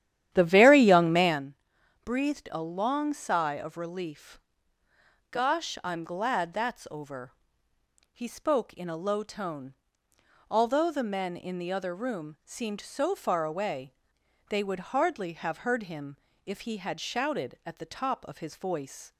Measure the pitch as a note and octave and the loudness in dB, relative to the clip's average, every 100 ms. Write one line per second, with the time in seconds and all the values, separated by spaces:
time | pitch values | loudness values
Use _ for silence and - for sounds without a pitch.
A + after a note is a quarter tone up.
0 | _ _ _ - E3+ F#3+ B3 C#4+ A3 F3 | _ _ _ 2 6 10 12 12 10 8
1 | E3 E3+ F3+ D3 C#3 - _ _ _ _ | 8 4 4 2 -4 -16 _ _ _ _
2 | - B3+ C#4+ C#4+ - D#3+ D#3+ F3 A3 C#4+ | -6 -2 -2 -4 -8 -8 -6 -4 -2 -2
3 | D4 C#4+ - F3+ D#3 C#3+ D#3 E3 E3+ F3+ | -4 -6 -2 0 0 -4 -10 -10 -10 -8
4 | E3+ D3 - - _ _ _ _ _ _ | -8 -10 -20 -20 _ _ _ _ _ _
5 | _ _ _ B3 C4 E4 D#4+ - F3 E3+ | _ _ _ -2 0 0 -4 -8 -6 -6
6 | E3 F3+ A#3 A3+ E3+ F#3+ A#3+ - - D3+ | -6 -4 -2 -2 -2 -4 -4 -6 -14 -14
7 | C#3+ C3+ B2 _ _ _ _ _ _ _ | -10 -12 -12 _ _ _ _ _ _ _
8 | _ _ A#3 - - C#4 G3+ - F3 E3 | _ _ -12 -6 0 0 0 -10 -8 -4
9 | G3 G#3 G#3 - F#3 D3 C3 _ _ _ | -2 -2 -4 -8 -6 -8 -12 _ _ _
10 | _ _ _ _ _ A3 A#3 C#4+ E4+ C#4+ | _ _ _ _ _ 2 4 2 2 0
11 | A3+ G3 F#3+ F3 F3+ F3+ F3 F#3+ F#3 F3 | -2 -2 -4 -6 -6 -6 -2 -2 -4 -4
12 | B3+ G3+ D3+ D#3 _ - A3+ G#3 - - | -4 -6 -8 -16 _ -8 -8 -8 -10 -2
13 | D#4 G4 - F3 D#3 D#3+ G#3 C#3+ C3+ _ | -2 0 0 0 0 -2 -4 -6 -10 _
14 | _ _ _ _ _ G#3 G3+ F#3 F3+ C4+ | _ _ _ _ _ -4 -2 -6 -2 0
15 | F4 C#4+ F3+ E3 F3 D#3+ B3 B3 F#3 D#3 | 0 0 -8 -6 -6 -4 -2 -2 -4 -10
16 | C#3+ C#3 _ _ - G3+ - G#3+ F3+ D#3+ | -10 -14 _ _ -12 -10 -8 -6 -6 -8
17 | - A#3+ C#4+ A#3+ B2+ - - - D#3+ - | -6 -4 -2 -4 -6 -10 -16 -14 -16 -6
18 | C4 A#3+ - D3 D#3 - F#3 E3 C3+ - | -4 -4 -8 -12 -12 -8 -6 -4 -6 -16
19 | - | -20